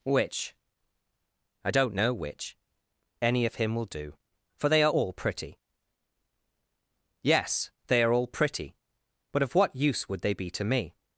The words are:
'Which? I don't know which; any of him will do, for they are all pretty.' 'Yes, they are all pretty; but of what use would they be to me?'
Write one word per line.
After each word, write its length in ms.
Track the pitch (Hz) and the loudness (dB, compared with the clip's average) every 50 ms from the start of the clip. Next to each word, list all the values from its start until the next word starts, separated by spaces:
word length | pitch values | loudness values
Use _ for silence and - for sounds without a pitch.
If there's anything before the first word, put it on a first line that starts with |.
| _ | _
'Which? 520 | 135 139 131 104 - - - - - _ _ _ _ _ _ _ _ _ _ _ _ _ _ _ _ _ _ _ _ _ _ _ | 2 2 2 2 0 -4 -8 -10 -10 _ _ _ _ _ _ _ _ _ _ _ _ _ _ _ _ _ _ _ _ _ _ _
I 80 | 101 | 0
don't 220 | 98 135 135 117 101 | 2 2 2 2 0
know 200 | 95 107 120 127 | 0 0 0 0
which; 440 | 98 78 73 - - - - - _ _ _ _ _ _ _ _ _ _ _ _ _ | -2 -6 -6 -6 -10 -14 -14 -14 _ _ _ _ _ _ _ _ _ _ _ _ _
any 240 | 120 120 123 123 120 | 0 0 2 2 0
of 100 | 113 - | -2 0
him 200 | - 113 110 110 | -2 -2 0 0
will 100 | 117 117 | -4 -6
do, 300 | - - 76 76 76 71 _ _ _ _ _ _ _ _ | -6 -8 -8 -8 -8 -12 _ _ _ _ _ _ _ _
for 140 | _ - 143 | _ 2 2
they 140 | 156 156 151 | 4 4 4
are 80 | 151 | 4
all 240 | 151 151 113 92 - | 2 2 0 -2 -4
pretty.' 460 | - - - - - - 73 - _ _ _ _ _ _ _ _ _ _ _ _ _ _ _ _ _ _ _ _ _ _ _ _ _ _ _ _ _ _ _ _ _ | -2 -2 -2 -2 -2 -10 -12 -12 _ _ _ _ _ _ _ _ _ _ _ _ _ _ _ _ _ _ _ _ _ _ _ _ _ _ _ _ _ _ _ _ _
'Yes, 500 | - 131 160 135 - - - - - - _ _ _ | 2 2 2 2 2 -2 -6 -6 -6 -10 _ _ _
they 160 | - 127 120 117 | 0 2 4 4
are 100 | 117 120 | 4 4
all 140 | 123 123 | 2 0
pretty; 480 | 123 - - 151 143 - - 78 69 _ _ _ _ _ _ _ _ _ _ _ _ | -2 0 0 0 0 0 -6 -10 -10 _ _ _ _ _ _ _ _ _ _ _ _
but 120 | - 143 139 | -2 -2 -2
of 120 | 123 - | 2 4
what 200 | 175 202 - - | 2 2 2 0
use 320 | 131 143 147 127 - - | 0 0 0 0 -2 -4
would 140 | - 98 87 | -6 -6 -2
they 120 | - 104 101 | -2 -2 -2
be 160 | - 95 87 | -2 -4 -8
to 120 | - - 101 | -4 -4 -2
me?' 300 | 107 131 127 90 80 - _ _ _ _ | 0 0 -2 -2 -6 -12 _ _ _ _